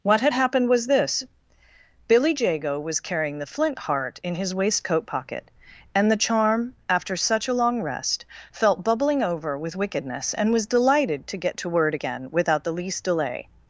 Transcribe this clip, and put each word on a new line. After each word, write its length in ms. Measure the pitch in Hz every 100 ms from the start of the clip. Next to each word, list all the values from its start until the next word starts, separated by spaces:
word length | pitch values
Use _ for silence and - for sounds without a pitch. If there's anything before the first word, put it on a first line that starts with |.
What 180 | 196 214
had 120 | 269
happened 380 | 254 262 262 247
was 180 | 247 233
this: 380 | 269 147 - 262 _ _ _ _ - _ _ -
Billy 240 | 233 302
Jago 480 | 285 214 156 147 143
was 220 | 156 151
carrying 360 | - 170 151 147
the 80 | 143
Flint 320 | - 311 -
Heart 380 | - 139 131 -
in 140 | 180 170
his 180 | 190
waistcoat 540 | 185 196 208 - 160 -
pocket, 420 | 135 - - - _ - - -
and 200 | 196 214
the 120 | 214
charm, 520 | - 226 214 226 240 - -
after 280 | 180 - 180
such 320 | - 220 240
a 60 |
long 280 | 247 240 240
rest, 420 | 160 127 - - - - -
felt 320 | - 214 185
bubbling 400 | 202 226 285 285
over 340 | 196 165 151 143
with 180 | 165 180
wickedness, 600 | 196 147 135 123 - -
and 180 | 214
was 140 | 233 214
delighted 580 | 247 247 294 240 143 -
to 160 | 190
get 160 | 175 -
to 120 | 175
word 260 | 170 156
again 340 | 147 139 123 131
without 340 | 160 170 151
the 100 | 170
least 320 | 165 185 180 -
delay. 420 | 170 135 123 - -